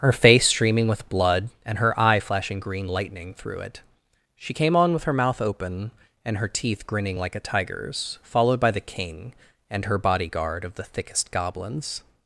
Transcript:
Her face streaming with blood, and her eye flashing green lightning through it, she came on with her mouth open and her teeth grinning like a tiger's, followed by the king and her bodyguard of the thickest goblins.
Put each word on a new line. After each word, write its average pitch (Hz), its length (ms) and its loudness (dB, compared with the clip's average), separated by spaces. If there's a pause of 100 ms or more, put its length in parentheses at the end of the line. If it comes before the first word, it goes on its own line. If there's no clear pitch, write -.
Her 135 100 6
face 120 360 8
streaming 113 400 2
with 110 220 -2
blood, 95 420 2 (120)
and 110 140 -6
her 113 220 0
eye 110 200 6
flashing 98 400 -4
green 98 280 -8
lightning 92 480 -6
through 95 240 -10
it, 98 220 -12 (540)
she - 200 -10
came 156 200 2
on 175 200 6
with 160 100 -2
her - 80 0
mouth 127 300 0
open 98 500 -4 (320)
and 110 140 -4
her 104 100 -2
teeth - 400 -4
grinning 98 320 -2
like 90 180 -4
a 104 60 -8
tiger's, - 800 -6
followed 120 380 2
by 117 120 4
the 101 80 -4
king 90 540 -10 (380)
and 101 160 -4
her 101 100 0
bodyguard 85 680 0
of 90 100 -10
the 92 80 -10
thickest - 480 -6
goblins. 92 720 -6 (240)